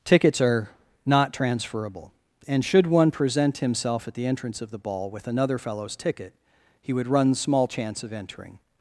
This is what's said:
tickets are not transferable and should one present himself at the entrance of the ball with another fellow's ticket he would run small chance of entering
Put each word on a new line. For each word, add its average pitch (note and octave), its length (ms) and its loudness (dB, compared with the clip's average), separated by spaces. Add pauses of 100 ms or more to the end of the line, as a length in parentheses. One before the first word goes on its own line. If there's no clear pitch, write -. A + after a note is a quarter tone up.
tickets D#3+ 380 4
are A#2+ 280 2 (360)
not C#3 300 2
transferable A2 760 -6 (360)
and C3+ 160 0
should F#3 240 4
one D#3+ 240 6
present C#3+ 460 0
himself A#2 500 -2
at A2+ 60 -12
the A#2+ 120 -6
entrance B2+ 360 -4
of A2 100 -10
the A2+ 60 -12
ball G2 320 -8
with G#2 180 -12
another C3 300 0
fellow's G#2+ 400 -8
ticket - 380 -6 (460)
he C3 140 -6
would B2 140 -2
run C3+ 260 4
small C3 340 0
chance A2 360 -8
of G#2+ 100 -12
entering F#2+ 460 -14 (220)